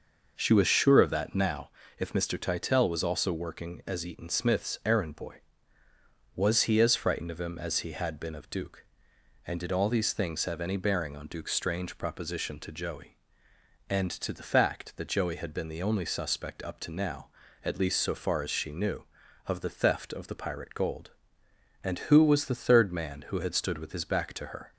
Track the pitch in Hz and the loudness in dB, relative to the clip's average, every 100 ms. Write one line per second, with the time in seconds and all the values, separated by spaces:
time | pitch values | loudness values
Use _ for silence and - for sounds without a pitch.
0 | _ _ _ - - 107 90 - - 135 | _ _ _ -8 4 6 6 4 8 8
1 | 85 80 76 95 95 73 76 - - - | 8 2 -2 0 0 -2 -10 -18 -20 -8
2 | 95 98 - 87 - 87 - 131 101 85 | -4 -2 -2 -2 -2 -2 2 4 4 2
3 | 90 90 - 82 85 - 85 82 - 90 | 0 0 0 -2 -4 -6 -8 -8 -6 -6
4 | 87 - 82 - 120 107 - - 107 113 | -6 -8 -6 0 2 0 -2 -6 0 0
5 | 80 76 - - _ _ _ _ _ _ | 0 -8 -12 -12 _ _ _ _ _ _
6 | _ _ _ - 101 113 - 110 117 - | _ _ _ 0 2 2 4 4 4 4
7 | 92 76 85 82 85 85 82 - 82 - | 0 -2 -4 -6 -6 -4 -4 -4 -6 -4
8 | 85 76 82 76 - 98 90 - - _ | -4 -4 -8 -8 -6 -6 -6 -12 -20 _
9 | _ _ _ - - 85 85 90 104 120 | _ _ _ -16 -6 -6 -2 0 2 2
10 | 110 - 90 80 - 80 87 98 101 95 | 0 -2 -2 -2 -4 -2 -2 0 0 0
11 | 78 71 73 82 - - 92 87 90 - | -2 -8 -8 -8 -4 -2 -2 -2 -4 -4
12 | 85 78 80 85 - 71 - 78 87 76 | -6 -4 -6 -4 -6 -8 -10 -6 -6 -6
13 | - _ _ _ _ _ _ _ _ 98 | -14 _ _ _ _ _ _ _ _ 0
14 | 92 - - 90 - 131 90 - - - | 0 -2 -6 -8 2 4 4 -2 -14 -10
15 | 82 101 90 80 80 76 80 80 98 107 | -2 0 0 -2 -4 -4 -4 -2 0 0
16 | 85 - 80 - 76 - 87 - - 82 | 0 -4 -4 -4 -6 -8 -10 -10 -8 -4
17 | 95 71 - _ - _ 85 87 92 - | -2 -4 -12 _ -20 _ -6 2 2 2
18 | - 78 - 80 73 - - 76 104 67 | -2 -2 0 0 0 -4 -4 -2 -2 -2
19 | - _ - - - 92 87 - 104 - | -10 _ -20 -12 -4 -2 -2 2 2 2
20 | - 87 - - 80 71 - - 92 69 | -6 -10 -8 -6 -6 -6 -10 -2 -2 -2
21 | - _ _ _ _ _ _ _ 95 90 | -12 _ _ _ _ _ _ _ -4 -4
22 | - 147 156 147 - 123 - 120 101 87 | 6 8 8 6 2 -4 6 6 6 0
23 | 76 71 - 92 87 - - 76 78 87 | -4 -8 -4 -2 0 -2 -2 -4 -4 -6
24 | - 92 - - - - - | -2 -2 -2 -10 -10 -10 -12